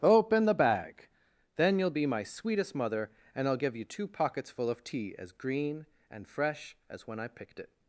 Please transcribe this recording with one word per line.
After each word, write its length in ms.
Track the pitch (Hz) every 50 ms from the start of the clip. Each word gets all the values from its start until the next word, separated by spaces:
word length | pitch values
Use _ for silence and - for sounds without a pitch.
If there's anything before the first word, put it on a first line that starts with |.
| -
Open 420 | 180 220 226 214 220 220 220 220
the 100 | 214 208
bag! 540 | - 147 120 110 92 85 80 - - - _ _ _ _ _ _ _ _ _ _
then 200 | - 160 190 196
you'll 140 | 190 185 180
be 160 | 143 151 147
my 160 | 143 120 107 101
sweetest 500 | - - - - 226 220 202 185 - -
mother, 380 | 143 120 110 110 110 107 107 - _ _ - _
and 120 | 135 135
I'll 100 | 139 135
give 200 | 123 139 135 113
you 80 | 117 107
two 240 | _ - - 208
pockets 420 | 190 - - 156 139 - 139 - -
full 200 | - - 123 117
of 140 | 117 - _
tea 300 | - - 131 107 98 -
as 140 | - 92 87 _
green 520 | - - 131 135 143 147 147 151 156 156 _ _ _ _ _
and 160 | - 107 95
fresh 520 | - - - 143 151 147 - - - - _ _ _
as 160 | - 95 -
when 140 | - 110 110
I 80 | 113
picked 320 | 120 _ - 104 _ _ 87
it! 100 | 82 _ _ _ _